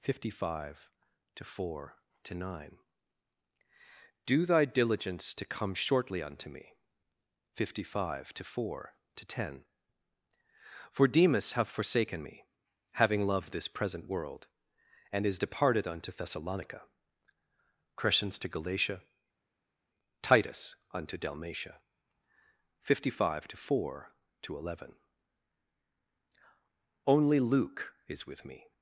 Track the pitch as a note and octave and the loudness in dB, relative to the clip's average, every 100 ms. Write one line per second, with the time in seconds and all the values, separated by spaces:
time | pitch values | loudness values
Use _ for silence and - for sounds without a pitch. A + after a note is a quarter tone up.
0 | - C3 A2+ - F2+ D#2+ D2 D2 - _ | -2 -2 -4 -2 -4 -2 -6 -12 -20 _
1 | _ _ _ - - - F2+ D2+ D2 - | _ _ _ -16 -12 -6 -6 -6 -10 -16
2 | _ _ - F2+ F#2 E2+ D2 - _ _ | _ _ -10 -6 -6 -8 -12 -20 _ _
3 | _ _ _ _ _ _ _ _ - - | _ _ _ _ _ _ _ _ -20 -20
4 | - _ - C#3 F3 E3+ C#3+ B2+ A#2 G#2+ | -20 _ 2 2 6 6 6 4 4 2
5 | G2 F2+ - - - - G2+ F#2 - C3 | 0 -2 -4 -4 -8 -2 -2 -2 2 2
6 | B2 F#2 D2+ C#2+ - C2+ - _ _ _ | 2 -4 -4 -10 -12 -14 -18 _ _ _
7 | _ _ _ _ _ - G#2 - F#2+ G#2 | _ _ _ _ _ -4 -4 -4 -6 -4
8 | F2+ C#2 - - - - A2 C#2+ - _ | -2 -4 -8 -12 -8 -6 -4 -6 -10 _
9 | _ - - - F2+ C#2 - _ _ _ | _ -18 -8 -6 -6 -8 -18 _ _ _
10 | _ _ _ _ _ _ - - - - | _ _ _ _ _ _ -20 -20 -12 4
11 | C3+ D3 F3 A2+ - - A2 - G#2 B2 | 6 8 6 6 2 0 0 0 2 2
12 | A2 F2 C#2+ - _ _ _ _ _ - | 0 -4 -8 -14 _ _ _ _ _ 4
13 | A2 G#2 G2+ G2 - E2+ - - G2+ F2 | 4 6 2 0 -2 -4 -4 -2 -4 -4
14 | - F#2 D2 C2+ - _ _ _ _ _ | -4 -4 -4 -10 -16 _ _ _ _ _
15 | _ G2+ G#2 F#2 G2+ - C#3 A2+ F2+ E2 | _ 0 0 0 -4 2 4 4 0 -6
16 | - - F2 E2 E2 F#2+ - - - _ | -8 -8 -6 -6 -4 -6 -6 -14 -18 _
17 | _ _ _ _ _ _ _ _ _ - | _ _ _ _ _ _ _ _ _ -2
18 | A2 - G2+ - F2+ E2 E2 F#2+ - F#2 | 2 2 0 -4 -4 -6 -4 -2 -2 -4
19 | _ _ _ _ _ _ _ _ _ _ | _ _ _ _ _ _ _ _ _ _
20 | _ _ - B2 - - - - _ F#2+ | _ _ 6 6 6 -6 -6 -10 _ -8
21 | D#2 F2 E2 D2 E2+ E2+ - - _ _ | -6 -6 -6 -6 -8 -8 -12 -14 _ _
22 | _ _ _ _ _ _ _ _ - C#3 | _ _ _ _ _ _ _ _ 2 2
23 | B2 - F#2 D2+ - - - C3+ D2+ C2+ | 2 0 0 0 -8 -12 -2 -2 -2 -8
24 | - _ _ _ - D2 E2+ E2+ C#2 - | -16 _ _ _ -10 -8 -8 -8 -14 -20
25 | _ _ _ _ _ _ _ _ _ _ | _ _ _ _ _ _ _ _ _ _
26 | _ _ _ _ _ _ _ _ _ _ | _ _ _ _ _ _ _ _ _ _
27 | - D3 D3 D3 A#2+ C3+ G#2 - - _ | 4 6 6 4 4 4 2 -4 -12 _
28 | - C#2+ - C#2 C2+ C2 - _ | -12 -10 -10 -14 -14 -16 -20 _